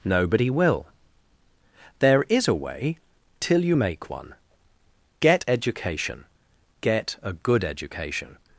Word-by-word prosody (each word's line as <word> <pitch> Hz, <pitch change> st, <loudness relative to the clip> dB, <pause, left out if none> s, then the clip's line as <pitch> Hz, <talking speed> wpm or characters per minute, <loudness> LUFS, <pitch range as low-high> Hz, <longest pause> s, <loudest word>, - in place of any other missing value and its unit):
Nobody 95 Hz, +6 st, +2 dB
will. 165 Hz, +5 st, +2 dB, 1.1 s
There 135 Hz, +1 st, +6 dB
is 240 Hz, +3 st, +3 dB
a -, -, +4 dB
way 155 Hz, +4 st, -5 dB, 0.4 s
till 175 Hz, 0 st, +2 dB
you 175 Hz, -1 st, +2 dB
make 95 Hz, -, -1 dB
one. -, -, -12 dB, 0.9 s
Get 170 Hz, +3 st, +5 dB
education, 120 Hz, -10 st, -3 dB, 0.6 s
get 110 Hz, -1 st, 0 dB
a 95 Hz, -, -7 dB
good 110 Hz, +6 st, +1 dB
education. 75 Hz, -5 st, -7 dB
125 Hz, 110 wpm, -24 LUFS, -, 1.1 s, There